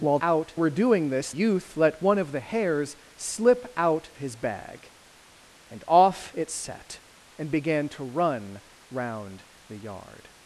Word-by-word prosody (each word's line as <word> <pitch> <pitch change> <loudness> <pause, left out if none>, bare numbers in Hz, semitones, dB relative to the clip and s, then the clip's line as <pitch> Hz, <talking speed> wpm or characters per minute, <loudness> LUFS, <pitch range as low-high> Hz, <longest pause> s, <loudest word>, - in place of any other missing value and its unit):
While 145 -1 +3
out 160 0 0
were 165 -1 +1
doing 195 - +3
this 130 0 -3
youth 185 - -1
let 160 0 +3
one 200 +1 +4
of 175 -7 -3
the 140 -3 -4
hares 155 -10 -2 0.2
slip 245 +1 +2
out 160 -1 0
his 135 -4 -9
bag, 115 - -9 0.8
and - - -16
off 185 +3 +5
it 160 -1 -4
set - - -9 0.4
and 155 0 -8
began 150 -1 0
to 140 - -11
run 125 - -3 0.3
round 110 -7 -8 0.2
the 110 - -14
yard. 100 -3 -16
155 Hz, 150 wpm, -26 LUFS, 135-180 Hz, 0.8 s, off